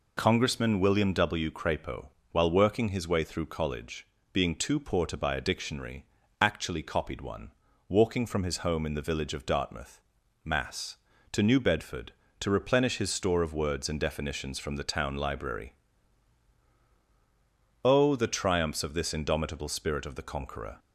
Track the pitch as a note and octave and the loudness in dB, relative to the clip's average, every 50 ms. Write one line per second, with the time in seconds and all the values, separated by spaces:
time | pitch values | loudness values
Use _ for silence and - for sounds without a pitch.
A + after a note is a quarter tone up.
0 | _ _ _ - - A2 A2+ A#2 B2+ B2 - - A#2 A2+ G#2+ F#2+ F#2 G2 G2 G#2 | _ _ _ 0 4 4 4 6 4 2 2 0 2 2 4 4 4 4 4 4
1 | G2+ F#2+ F2 F#2+ F2+ - F2 E2 D#2+ D#2 - - - E2+ D#2 D2+ - - A#1+ - | 2 2 4 2 2 2 2 -2 -2 -2 -4 -2 0 0 0 0 -4 -10 -10 -10
2 | - - _ _ _ _ - E2+ E2+ E2+ E2 F#2+ G#2 G#2+ - - A#2 G#2+ F#2+ G2 | -12 -16 _ _ _ _ 2 2 4 6 6 6 6 6 4 0 -2 -2 -2 -4
3 | E2+ E2+ E2+ E2 D#2 - - E2 D#2 - - - E2 C#2+ B1+ A1+ A1+ - - - | -2 0 0 0 0 -2 -4 -6 -6 -6 -4 -2 -2 -2 -2 -6 -10 -14 -16 -16
4 | - _ _ _ _ _ _ F#2+ F2+ F2 D#2 - - - C#3+ D3+ D3 - - F2+ | -18 _ _ _ _ _ _ 2 2 2 2 -2 -2 -2 -2 -2 -2 0 0 0
5 | E2 D2+ - C#2+ D2 C#2+ C2+ C2+ C2 - F2+ - - - D2+ C#2 C2 A#1+ C2 C#2+ | 0 0 -2 -4 -2 -2 -2 0 0 -2 -2 -2 -4 -8 -8 -8 -8 -10 -12 -14
6 | - _ _ _ _ _ _ _ G#2 G#2 - - - - F2+ D#2+ D2 - - F2+ | -16 _ _ _ _ _ _ _ 2 2 2 -2 -8 -6 -6 -6 -6 -2 -2 -2
7 | - - C2+ - C#2 B1 A1 G#1+ A1 A1+ _ _ _ _ _ _ _ _ F2 G#2 | -2 -2 -10 -10 -8 -10 -12 -12 -14 -18 _ _ _ _ _ _ _ _ 6 6
8 | A2+ A2+ - B2+ A#2+ G#2 - G#2 F2+ F2+ E2 - - F2 E2+ D#2+ D#2 D#2 D2+ D2 | 6 6 4 -4 -4 0 -2 -2 0 -2 -4 -2 0 0 0 0 0 -2 -2 -4
9 | C#2+ - D#2+ D#2 D2+ C#2+ - D2 - - D#2+ D2 C2 - - - A1+ - - - | -2 0 0 0 -2 -4 -6 -8 -2 -2 0 0 0 -4 -10 -16 -16 -16 -20 -20
10 | _ _ _ _ _ _ _ _ _ D#2 D#2+ D2 - - - - - - - _ | _ _ _ _ _ _ _ _ _ -2 -2 -2 -2 -4 -10 -10 -10 -10 -12 _
11 | _ _ _ _ _ _ - - G#2 G#2+ C3 C#3 A#2 F#2+ E2 D#2 - - - B1 | _ _ _ _ _ _ 0 2 4 4 4 4 4 2 0 0 -2 -8 -12 -12
12 | A#1 - _ _ _ _ _ _ - G#2 G2 F#2+ - - B2+ B2+ C3 A#2+ - - | -12 -14 _ _ _ _ _ _ 0 2 2 2 2 2 2 4 4 2 0 -2
13 | G#2 F#2 - - - F#2+ F2 F2 E2+ D#2+ D#2 D2+ D#2 D2 C#2+ C#2 - - D2+ D2 | -2 -2 -2 -2 0 2 2 2 2 0 0 -2 0 0 -2 -2 -4 -4 -2 -2
14 | D#2 D2 - - D2 C#2 C#2 - - C2+ C2+ - - C#2+ C#2+ C#2+ C#2+ - - E2 | -2 -2 -2 -4 -6 -6 -6 -6 -8 -8 -10 -8 -6 -6 -6 -4 -6 -4 -2 -2
15 | D2+ C#2 C#2 C#2 C#2+ C#2+ C#2+ C#2 C#2+ C2 A#1+ G1+ G1+ B1 _ _ _ _ _ _ | -2 -2 -2 -2 -2 -4 -4 -4 -6 -6 -6 -8 -10 -14 _ _ _ _ _ _
16 | _ _ _ _ _ _ _ _ _ _ _ _ _ _ _ _ _ _ _ _ | _ _ _ _ _ _ _ _ _ _ _ _ _ _ _ _ _ _ _ _
17 | _ _ _ _ _ _ _ _ _ _ _ _ _ _ _ _ - B2 C3+ C#3+ | _ _ _ _ _ _ _ _ _ _ _ _ _ _ _ _ 4 6 6 8
18 | C#3+ D3 C#3+ B2 A#2 A2 - - - F#2+ F2+ E2+ D#2+ D#2 D2+ - - D#2 D2 E2+ | 6 4 4 2 0 -2 -2 0 2 2 4 4 2 0 -2 -4 -6 -4 -4 -4
19 | D#2+ - - D#2 D2+ D#2 D#2 D#2 D#2 D2+ E2 D#2 D2+ D2 - - - E2 D2 C#2 | -4 -2 -4 -4 0 0 0 0 0 -4 -4 -8 -6 -6 -6 -4 -2 -2 -2 -2
20 | C2+ D2 C2 - - - - D2 C2+ - - A#1 A1 G#1 G1+ - _ _ | -6 -8 -10 -12 -12 -8 -8 -8 -8 -8 -12 -12 -12 -12 -14 -16 _ _